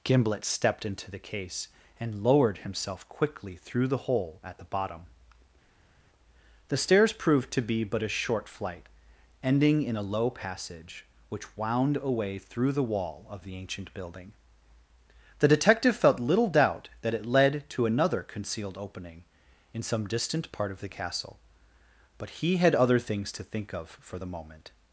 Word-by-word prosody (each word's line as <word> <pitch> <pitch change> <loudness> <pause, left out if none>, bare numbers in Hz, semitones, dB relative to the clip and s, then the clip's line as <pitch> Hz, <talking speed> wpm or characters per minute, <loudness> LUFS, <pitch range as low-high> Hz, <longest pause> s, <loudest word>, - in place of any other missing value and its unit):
Gimblet 120 -5 +2
stepped - - +1
into 100 -2 -8
the 100 - -10
case, 95 -1 -7 0.3
and 110 -3 -7
lowered 120 - +5
himself 95 -1 -7
quickly 100 - -5
through 125 +2 -1
the 135 -2 -2
hole 90 -11 -2
at 90 -1 -14
the - - -18
bottom. 90 -2 -5 1.7
The 140 - -1
stairs 195 +10 +6
proved 150 - +2
to 135 - +1
be 115 0 -1
but 110 +2 -3
a 110 - -1
short - - -1
flight, - - -9 0.6
ending 145 +3 +4
in 120 -5 -3
a 105 - -4
low 105 +5 -1
passage, 90 -6 -11 0.2
which - - -11
wound 125 +7 +1
away 110 -8 -2
through 125 +7 -2
the 140 0 0
wall 105 -7 -4
of 100 -3 -13
the 95 -1 -11
ancient 95 0 -9
building. 95 +1 -12 1.1
The 150 - +6
detective 220 - +6
felt - - +5
little 185 - +3
doubt 150 -7 +3
that 115 0 -1
it 110 -2 -4
led 135 +4 +4
to 120 - 0
another 115 +2 +1
concealed 100 -2 -7
opening 90 -4 -12 0.5
in 115 - -7
some 110 -3 -3
distant 140 +9 -2
part 105 -1 -4
of 95 - -15
the 100 - -8
castle. 95 - -6 0.8
But - - -10
he 175 +4 0
had 175 -3 +5
other 125 -1 +5
things 105 -4 -5
to - - -9
think 110 -2 -8
of - - -10
for 90 - -12
the 95 0 -9
moment. 80 -3 -13
110 Hz, 165 wpm, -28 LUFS, 95-135 Hz, 1.7 s, stairs